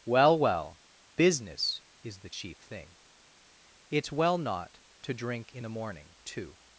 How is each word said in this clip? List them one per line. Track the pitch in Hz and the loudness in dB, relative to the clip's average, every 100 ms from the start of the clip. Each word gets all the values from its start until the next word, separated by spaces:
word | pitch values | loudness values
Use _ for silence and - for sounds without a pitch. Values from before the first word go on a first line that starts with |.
"Well, | - 127 143 165 | 4 6 8 6
well, | 131 85 76 82 - - - | 4 2 -4 -12 -20 -20 -10
business | - 175 151 101 69 - - - - | 2 4 4 -6 -4 -4 -4 -12 -16
is | 117 95 | -14 -12
the | 95 | -14
chief | - 90 - | -12 -12 -14
thing. | - 101 80 87 - _ - _ - - - - - | -14 -14 -14 -20 -20 _ -20 _ -20 -20 -20 -20 -2
It's | 147 - | -2 -2
well | 143 165 180 | 2 2 2
not | 135 90 87 - - - | -2 -4 -8 -16 -20 -14
to | - | -8
drink | 120 120 120 113 | -6 -4 -6 -8
in | 127 | -12
the | 110 | -8
morning, | 113 110 82 73 - | -6 -6 -10 -16 -18
too. | - - 80 - - | -12 -10 -10 -14 -20